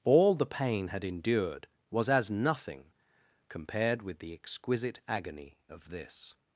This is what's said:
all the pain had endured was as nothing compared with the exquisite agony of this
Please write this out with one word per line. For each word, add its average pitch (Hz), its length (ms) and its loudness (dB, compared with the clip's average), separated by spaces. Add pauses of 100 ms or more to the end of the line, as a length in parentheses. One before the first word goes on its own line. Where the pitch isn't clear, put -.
all 180 320 8
the 151 100 2
pain 107 440 -2
had 95 160 -6
endured 90 640 0 (220)
was 110 180 0
as 127 220 2
nothing 104 560 -2 (600)
compared 110 540 -2
with 95 180 -8
the 82 140 -10
exquisite 120 760 -6
agony 80 500 -8 (100)
of 80 240 -18
this - 460 -14 (180)